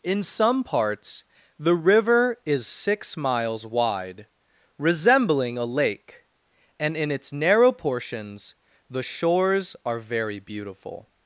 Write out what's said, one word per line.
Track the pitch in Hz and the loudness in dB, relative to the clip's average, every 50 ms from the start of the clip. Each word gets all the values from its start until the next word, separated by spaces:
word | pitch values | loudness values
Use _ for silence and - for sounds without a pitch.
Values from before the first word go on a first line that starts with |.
| - | -2
In | 180 190 202 196 | -2 -2 0 0
some | - - - 214 226 254 269 247 | 0 2 2 2 2 2 0 -2
parts | - - 127 110 107 104 - - - - - - _ _ _ _ _ _ - | -2 0 0 0 0 -4 -4 -6 -6 -6 -6 -10 _ _ _ _ _ _ -2
the | 147 165 175 | 2 2 2
river | 170 156 180 202 220 208 226 240 240 247 247 - _ _ | 4 4 4 4 4 4 4 2 2 2 0 -2 _ _
is | 156 147 131 113 | -2 -2 0 0
six | - - - - 202 208 202 - - - | -2 -2 -2 0 0 -2 0 -2 -4 -4
miles | 160 147 135 123 120 117 113 113 110 110 | -2 -2 0 0 0 0 -2 -4 -6 -8
wide, | 110 113 120 117 113 104 95 92 92 90 107 104 _ _ _ _ _ _ _ _ _ _ - | -4 0 0 0 2 0 -4 -6 -10 -12 -16 -20 _ _ _ _ _ _ _ _ _ _ -2
resembling | 143 160 175 156 156 226 254 269 247 180 151 139 127 120 120 123 | 0 0 0 4 4 4 6 6 4 2 2 2 0 -2 -2 -4
a | 120 | -4
lake, | 120 120 143 143 113 101 - _ - - - _ _ _ _ _ _ _ _ _ _ _ - | -2 0 0 0 0 0 -4 _ -20 -20 -20 _ _ _ _ _ _ _ _ _ _ _ -4
and | 151 151 160 | -4 -4 -2
in | 156 151 147 | -2 -2 -2
its | 143 135 - - | -2 -4 -4 -8
narrow | 139 143 151 170 202 226 240 254 | -6 -2 2 4 6 6 6 4
portions | - - - 147 127 123 - - 123 113 104 104 101 104 - - - _ _ _ _ _ _ _ | 4 2 -4 -2 -2 -2 -4 -6 -8 -8 -8 -10 -10 -10 -10 -10 -12 _ _ _ _ _ _ _
the | 127 131 127 | -8 -6 -6
shores | - - - 170 165 175 185 185 190 190 196 190 - - - _ | -6 -6 0 0 2 2 4 2 2 0 0 -2 -4 -8 -6 _
are | 123 117 117 | -4 -4 -4
very | 110 110 117 113 113 107 104 101 | -6 -4 -4 -2 -2 -4 -6 -8
beautiful. | 98 - 107 104 104 101 95 _ _ - - 92 110 _ _ _ _ | -10 -10 -10 -8 -8 -10 -12 _ _ -14 -14 -14 -16 _ _ _ _